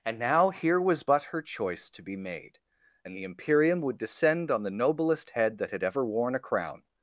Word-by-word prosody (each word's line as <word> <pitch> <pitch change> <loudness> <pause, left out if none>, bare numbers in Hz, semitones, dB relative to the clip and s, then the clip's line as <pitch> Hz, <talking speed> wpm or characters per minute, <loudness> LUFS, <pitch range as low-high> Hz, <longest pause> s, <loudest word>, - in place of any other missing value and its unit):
And 115 0 -4
now 160 +11 +4
here 180 -2 +1
was 180 -4 +1
but 145 0 +3
her 165 - -5
choice 160 - -5
to - - -13
be 95 0 -9
made, 95 -2 -11 0.5
and 90 - -12
the 95 - -9
imperium 150 - +2
would 130 -4 -3
descend 160 +8 +1
on 105 - +1
the 100 - -4
noblest 160 +9 0
head 110 -2 0
that - - -4
had - - -7
ever 125 +8 0
worn 120 +3 -1
a - - 0
crown. - - -4
140 Hz, 215 wpm, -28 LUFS, 110-160 Hz, 0.5 s, now